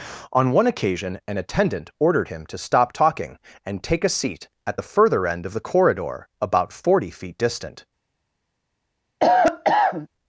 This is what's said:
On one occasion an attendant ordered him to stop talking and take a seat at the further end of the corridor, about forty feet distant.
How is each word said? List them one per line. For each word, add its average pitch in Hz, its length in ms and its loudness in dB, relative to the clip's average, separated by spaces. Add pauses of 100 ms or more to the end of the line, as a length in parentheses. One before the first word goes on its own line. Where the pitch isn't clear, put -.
(320)
On 127 160 4
one 165 160 2
occasion 95 600 -2
an 101 100 -4
attendant 98 600 -2
ordered 151 300 2
him 80 200 -10
to - 100 -12
stop - 360 2
talking 98 440 -2 (280)
and 98 180 -8
take 165 220 -2
a - 40 2
seat - 380 -6 (180)
at - 140 -6
the - 80 -8
further 151 420 2
end 87 200 -4
of 95 80 -8
the 110 120 -6
corridor, 95 640 0 (100)
about 90 320 0
forty 170 380 0
feet 87 320 -12
distant. - 480 -4 (2500)